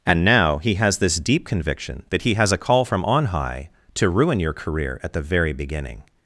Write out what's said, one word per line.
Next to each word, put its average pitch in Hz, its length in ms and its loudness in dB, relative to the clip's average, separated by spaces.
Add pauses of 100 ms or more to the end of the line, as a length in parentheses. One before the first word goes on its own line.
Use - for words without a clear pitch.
And 87 200 4
now 92 320 4
he 95 180 0
has 101 220 2
this 87 220 0
deep 120 260 0
conviction 73 640 -4
that 90 140 -2
he 120 100 0
has 104 180 2
a 98 60 2
call 127 280 2
from 95 200 -2
on 139 200 2
High 69 440 -4 (260)
to 101 140 2
ruin 120 300 2
your 78 140 0
career 73 500 -4
at 82 100 -8
the 82 80 -2
very 80 320 0
beginning. 67 500 -8 (220)